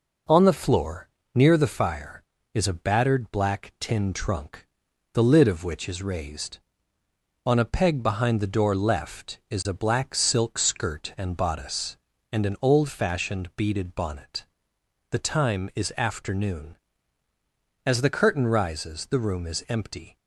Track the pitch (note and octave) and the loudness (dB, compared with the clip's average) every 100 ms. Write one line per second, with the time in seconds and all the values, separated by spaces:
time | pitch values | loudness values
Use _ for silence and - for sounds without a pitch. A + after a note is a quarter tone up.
0 | _ _ - D#3+ F#3+ D#3 - G#2 D2+ D#2+ | _ _ 4 6 8 4 2 2 0 -8
1 | - _ _ A#2+ C#3+ E3 C#3+ - G2 D#2+ | -16 _ _ 4 6 6 2 0 -4 -4
2 | - - _ _ _ A#2 G2 E2+ G2 G#2+ | -12 -18 _ _ _ -2 -2 -2 0 2
3 | C3 C3+ A2 G2+ G2 G2 - _ - A2 | 2 0 -2 -2 -2 -2 -8 _ -4 0
4 | G2 F2+ - F#2+ C#2+ - _ _ _ _ | 0 -2 -2 -4 -6 -20 _ _ _ _
5 | _ - A#2 D#3 A#2+ E2+ F2 D#2 - F2+ | _ 2 6 6 6 2 -6 -6 -8 -6
6 | G2 F2 D2 D2+ - - _ _ _ _ | -6 -6 -8 -12 -12 -14 _ _ _ _
7 | _ _ _ _ B2+ A#2+ A#2 - F#3 D3 | _ _ _ _ 0 0 2 2 2 2
8 | A2+ G#2 A#2+ A2 G2+ G#2+ G#2 G2 G#2+ G2+ | -2 0 0 2 0 2 2 2 2 0
9 | C#2+ - - - _ G#2 - - A2 A#2+ | -2 -16 -16 -20 _ -6 -6 -4 0 0
10 | C3+ - - A#2+ A#2 - - - F2+ D#2+ | -2 -2 0 2 0 0 -2 -2 -6 -6
11 | - - F#2+ F2 F2+ D2+ C2+ - - - | -12 -8 -6 -2 -2 -2 -8 -8 -8 -12
12 | _ _ _ A2+ G2+ G2+ C3 D3 D3 - | _ _ _ -2 -2 0 4 4 2 -4
13 | F#2+ F2+ - F#2+ F2 - G#2 G2+ F#2 - | -4 -2 -4 -6 -8 -4 -2 -2 -4 -6
14 | E2 D2+ - - - _ _ _ _ _ | -6 -8 -12 -14 -14 _ _ _ _ _
15 | _ A#2 - D#3+ C3+ G2 F#2+ - G2+ - | _ -6 -2 0 0 0 -4 -6 -6 -2
16 | A#2 - - F#2+ G2+ E2 D2+ - _ _ | -4 -4 -6 -4 -2 -4 -12 -20 _ _
17 | _ _ _ _ _ _ _ _ - A#2+ | _ _ _ _ _ _ _ _ -2 0
18 | C3+ - G#3+ D3+ A#2+ A2+ F2 D#2+ E2 D#2 | 0 2 2 2 2 2 0 -4 -10 -12
19 | - C#3 A2 F#2 F2 D#2+ - A#2 - F2 | -4 -2 0 -2 -4 -8 -4 -4 -4 -12
20 | D#2+ _ | -16 _